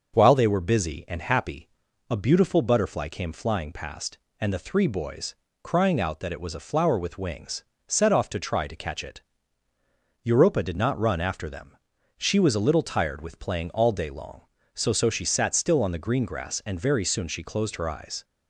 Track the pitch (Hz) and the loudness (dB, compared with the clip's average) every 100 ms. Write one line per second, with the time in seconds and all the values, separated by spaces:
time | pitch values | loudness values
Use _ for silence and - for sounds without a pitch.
0 | _ 113 110 135 113 101 85 113 87 76 | _ 6 6 8 4 2 2 0 0 -8
1 | - 87 - 127 80 71 - _ _ _ | -8 -8 0 -2 -2 -12 -18 _ _ _
2 | _ 110 110 175 190 175 113 120 90 87 | _ -2 4 4 4 2 2 2 2 -4
3 | 73 - 85 - 113 104 76 - 76 69 | -8 -6 -8 -4 -2 -2 -4 -10 -12 -10
4 | - - _ _ 104 95 - 190 180 92 | -12 -14 _ _ -4 -4 -2 0 0 -2
5 | 73 71 - - _ _ - 170 190 151 | -6 -10 -12 -14 _ _ -2 2 2 2
6 | 82 78 90 78 87 82 - 151 170 110 | -2 -4 -6 -6 -8 -10 -4 0 2 0
7 | 85 - 92 71 - - _ _ _ - | -2 -6 -8 -8 -10 -12 _ _ _ 0
8 | 214 160 - 104 - 101 76 80 90 76 | 4 2 0 -6 -2 -4 -4 -8 -8 -8
9 | 71 - _ _ _ _ _ _ _ _ | -10 -16 _ _ _ _ _ _ _ _
10 | _ _ 117 117 190 - 90 85 107 76 | _ _ 2 6 8 6 -2 0 0 2
11 | 110 85 90 - 80 69 - _ _ _ | 0 2 -2 -4 -10 -10 -16 _ _ _
12 | _ _ - 202 175 104 110 160 - - | _ _ 0 4 4 4 4 2 2 0
13 | 80 71 80 - - 87 85 - 117 92 | 0 -2 -10 -10 -4 -4 -4 0 0 2
14 | 76 69 - - _ _ _ - - 110 | -6 -8 -14 -16 _ _ _ -4 -2 2
15 | 117 - 90 - 107 - - 156 98 85 | 0 0 -4 -2 0 0 2 2 2 -2
16 | 95 127 113 67 65 - - 90 127 139 | -2 -2 -2 -6 -8 -10 -8 -4 0 0
17 | 90 - 82 - 80 107 107 - 80 65 | 0 -4 -4 -8 -6 -4 -4 -4 -6 -6
18 | - - _ _ | -10 -14 _ _